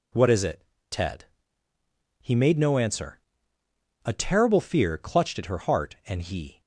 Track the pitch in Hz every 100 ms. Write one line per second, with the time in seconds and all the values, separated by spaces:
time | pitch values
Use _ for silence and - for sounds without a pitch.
0 | _ 113 123 110 95 - _ _ _ -
1 | 78 57 - _ _ _ _ _ _ _
2 | _ _ - 120 135 156 151 135 113 -
3 | - - _ _ _ _ _ _ _ _
4 | - 110 - 196 240 208 - 160 90 80
5 | - 170 170 - 90 90 - 117 73 -
6 | - 90 85 92 71 _